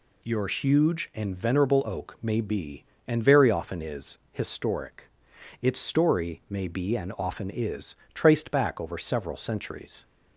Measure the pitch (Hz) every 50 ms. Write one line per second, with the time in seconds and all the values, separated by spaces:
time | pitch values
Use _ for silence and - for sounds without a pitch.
0 | _ _ _ _ _ 117 113 107 101 95 - - - 135 139 147 151 160 170 165
1 | - - _ 110 107 101 92 90 98 117 127 147 143 127 139 135 139 113 92 78
2 | - - - _ - 113 107 113 110 98 107 101 82 73 71 - _ _ _ _
3 | _ - 120 117 110 139 143 147 139 120 101 87 87 - 95 85 78 78 73 71
4 | - - - _ _ _ _ - 117 - - - - 117 98 76 67 - _ -
5 | - _ _ _ _ _ _ - - - - _ - 127 127 - - - - 160
6 | 170 170 123 90 82 85 80 - _ _ 98 98 95 87 85 92 90 98 117 110
7 | 87 92 - - 95 90 - - 101 95 - 123 117 95 73 - - - - _
8 | - _ _ - - 160 156 151 - - - 139 117 85 - - 85 78 85 82
9 | - - 131 117 95 85 71 - - - 110 104 - - - - - - - -
10 | - _ _ _ _ _ _